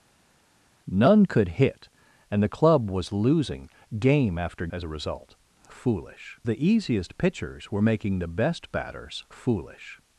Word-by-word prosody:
None 135 Hz, -, +7 dB
could 110 Hz, -, +1 dB
hit, 85 Hz, -, 0 dB, 0.4 s
and 105 Hz, 0 st, +1 dB
the 105 Hz, -, +2 dB
club 155 Hz, -10 st, +4 dB
was 95 Hz, 0 st, -5 dB
losing 110 Hz, -, 0 dB, 0.3 s
game 130 Hz, -, +3 dB
after 85 Hz, 0 st, -6 dB
as 90 Hz, 0 st, -8 dB
a 85 Hz, -, -9 dB
result, 75 Hz, -1 st, -9 dB, 0.4 s
foolish -, -, -6 dB
the 115 Hz, +5 st, -2 dB
easiest 130 Hz, -, +1 dB
pitchers 180 Hz, -6 st, -4 dB
were 100 Hz, -1 st, -2 dB
making 105 Hz, -4 st, +1 dB
the 85 Hz, -, -5 dB
best 155 Hz, -, -3 dB
batters -, -, -8 dB
foolish. -, -, -6 dB
105 Hz, 135 wpm, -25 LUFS, 90-145 Hz, 0.4 s, None